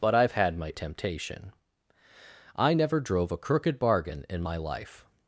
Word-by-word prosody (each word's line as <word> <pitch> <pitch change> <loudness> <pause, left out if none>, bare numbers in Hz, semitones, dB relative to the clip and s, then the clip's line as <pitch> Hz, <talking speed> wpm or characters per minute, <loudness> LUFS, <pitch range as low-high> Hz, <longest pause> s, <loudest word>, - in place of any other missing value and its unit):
But 110 0 +3
I've 120 0 +6
had 85 -1 +2
my 80 -2 -6
temptation. - - -7 1.0
I 145 +4 +5
never 160 -1 +3
drove 90 - 0
a 85 - -2
crooked 150 - +1
bargain 85 - +1
in 90 -3 -5
my 85 -1 -4
life." 80 -2 -8
100 Hz, 160 wpm, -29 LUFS, 85-140 Hz, 1.0 s, I've